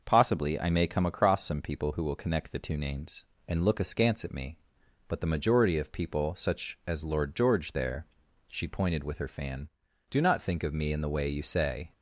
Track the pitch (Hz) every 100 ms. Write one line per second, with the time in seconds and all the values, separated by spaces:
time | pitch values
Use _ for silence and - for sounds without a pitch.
0 | - 117 123 87 73 76 85 85 85 -
1 | 87 - 98 95 - 73 - 73 76 73
2 | 76 71 87 80 - - - 73 71 69
3 | 78 - _ _ - 82 92 - 92 -
4 | 117 110 - 67 67 - _ _ _ _
5 | _ 82 82 78 110 120 107 80 71 -
6 | 85 76 76 90 - 85 - - - 80
7 | 80 78 71 - 123 104 78 - 64 65
8 | - _ _ _ _ - 90 - 92 80
9 | 73 73 69 - 69 67 73 _ _ _
10 | _ 139 180 - - 85 78 76 76 76
11 | 76 73 71 71 - 87 73 64 85 _